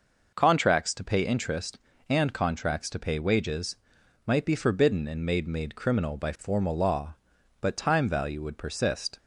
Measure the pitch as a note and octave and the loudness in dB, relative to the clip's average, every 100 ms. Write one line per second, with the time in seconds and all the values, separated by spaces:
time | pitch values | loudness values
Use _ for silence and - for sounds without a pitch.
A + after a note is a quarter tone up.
0 | _ _ _ - D3+ E3 G2+ E2 - - | _ _ _ 2 4 6 4 4 2 -8
1 | G#2 G2+ F#2 A#2+ - D#2 - - _ _ | -2 0 2 -2 -2 -4 -6 -14 _ _
2 | - D3+ C#3+ - F2 E2 E2 D2+ - - | -2 0 0 0 0 0 -2 -2 -6 -6
3 | - D#2 E2 A2 E2+ D#2 F2 - _ _ | -2 -2 2 2 2 -4 -6 -12 _ _
4 | _ _ - C#3 D3 D3+ C3 F#2 D3 F#2 | _ _ 0 0 0 2 2 4 4 4
5 | D2 D#2+ E2+ F2+ D#2+ D#2+ D2+ - - A#2+ | -2 -4 0 0 0 -4 -6 -4 0 0
6 | D#2 D2 D2+ D#2 - G2+ F#2 D#2+ F#2+ D2 | 0 -4 -6 -6 -2 0 0 2 2 0
7 | D2+ - _ _ _ _ G2 - - D#3+ | -4 -14 _ _ _ _ -4 -2 0 2
8 | B2 D2+ D2 D2 D2+ D2+ - - A2 - | 2 0 -2 -4 -8 -8 -8 -2 -2 0
9 | - - | -8 -12